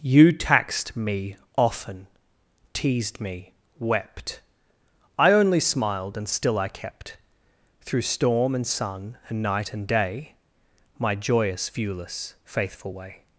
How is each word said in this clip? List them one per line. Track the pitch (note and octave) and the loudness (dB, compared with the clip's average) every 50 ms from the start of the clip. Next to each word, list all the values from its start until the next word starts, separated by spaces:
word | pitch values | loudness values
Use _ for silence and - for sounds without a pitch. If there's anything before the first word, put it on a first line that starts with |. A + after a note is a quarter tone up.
| D3+ | 0
"You | C3 C3 C#3+ D#3 E3+ | 6 10 10 10 10
taxed | D#3+ F3 - - D3 C3 - - - - - - - | 8 2 2 4 4 4 4 0 -6 -8 -8 -6 -6
me | A#2+ A2 G#2+ G2+ G2 F#2+ G2 G2 - _ _ _ | -4 -4 -2 -2 -4 -4 -8 -12 -14 _ _ _
often, | - A#2+ A2+ - - - - F#2+ F#2 G2 - _ _ _ _ _ _ _ _ _ _ _ _ _ | 4 4 4 2 -2 -10 -12 -12 -14 -16 -20 _ _ _ _ _ _ _ _ _ _ _ _ _
teased | - - C#3+ B2+ A#2+ G#2+ - - - | -2 0 0 0 0 -2 -4 -6 -8
me, | A2+ F#2+ F2+ F2+ F#2 - _ _ _ _ _ | -8 -8 -8 -10 -14 -18 _ _ _ _ _
wept; | _ A#2+ A2+ A2+ G2+ - - _ - - - - - _ _ _ _ _ _ _ _ _ _ _ _ _ _ _ | _ -2 0 0 -2 -2 -6 _ -12 -10 -10 -12 -12 _ _ _ _ _ _ _ _ _ _ _ _ _ _ _
I | - D3 F3+ | 4 6 6
only | G3+ G#3 G#3 G3 F3+ E3 | 6 6 4 4 2 2
smiled, | - - - C#3 A2+ G#2 G2 F#2+ F#2+ G2 G2+ | 2 0 0 0 0 0 -2 -4 -6 -8 -8
and | A2 G#2 | -8 -6
still | - - - - B2+ A2 | -6 -6 -2 0 0 0
I | G#2 F#2+ G2 | 0 -2 -4
kept | - - - - _ _ - - - - _ _ _ _ _ _ _ _ _ _ _ _ | -6 -10 -12 -12 _ _ -18 -18 -18 -20 _ _ _ _ _ _ _ _ _ _ _ _
Through | _ - - B2 | _ -2 -2 -2
storm | A2+ - - - C#3+ B2 A#2 A#2 B2 C3 C3+ | 0 -2 -2 0 2 2 2 2 2 0 0
and | B2+ A#2+ | -2 -2
sun | - - - A#2+ G2+ F#2+ F#2+ G2 G#2+ B2 - _ - | -4 -4 -4 -4 -6 -6 -10 -12 -14 -14 -16 _ -8
and | A2+ A2 A2 | -6 -4 -2
night | G#2 G2 G2+ G#2 - - | -2 -2 -2 -4 -4 -6
and | G#2+ G2+ | -8 -4
day, | G2 A2+ A2 G2+ F2+ G2 C3+ D3+ - _ _ _ _ _ _ _ _ _ _ _ _ _ | 0 0 0 0 0 -4 -10 -12 -14 _ _ _ _ _ _ _ _ _ _ _ _ _
My | - B2 G#2+ G2+ | -4 -2 -2 -2
joyous, | G2+ G#2 - B2 A#2 A2 G2 F2+ - - | -2 -2 0 2 2 2 0 -4 -6 -8
viewless, | - - A#2 A2 G2+ F#2+ F2+ F2 - - - - - - _ _ | -8 -6 -6 -6 -4 -6 -8 -10 -12 -12 -12 -12 -14 -16 _ _
faithful | - - - G2+ F#2 - - - G2 | -8 -4 -4 -4 -4 -6 -12 -12 -12
way. | F#2+ F#2 F#2 F#2+ - - _ _ _ | -12 -12 -14 -16 -18 -20 _ _ _